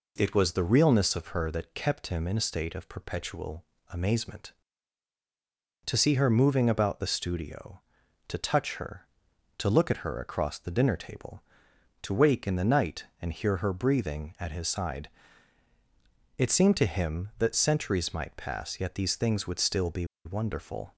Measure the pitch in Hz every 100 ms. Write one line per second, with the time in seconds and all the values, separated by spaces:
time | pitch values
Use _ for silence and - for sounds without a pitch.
0 | _ - 104 104 90 - 87 123 160 113
1 | 95 87 - 90 80 82 - - - -
2 | - 85 85 107 - 85 80 87 - -
3 | - 87 - 87 80 80 _ _ _ 90
4 | 92 117 - 85 - _ _ _ _ _
5 | _ _ _ _ _ _ _ _ - -
6 | 147 135 135 113 139 135 120 110 104 -
7 | 92 - 90 87 78 - - 92 _ _
8 | _ _ - - - 147 - - - -
9 | _ _ _ _ _ - 101 120 170 -
10 | 80 60 64 - 76 - - 95 135 85
11 | - - - - _ _ _ _ _ _
12 | - 98 147 123 - 90 101 143 87 -
13 | - _ 85 80 107 95 104 92 127 139
14 | 92 76 76 - 87 80 82 - 85 69
15 | 78 _ - - _ _ _ _ _ _
16 | _ _ _ - 127 - 190 196 107 98
17 | 82 80 101 - 113 - - 151 - 92
18 | - 87 - - - 53 - - 92 -
19 | 92 - 117 104 - 87 - 95 87 90
20 | 85 _ - 98 110 73 - 53 -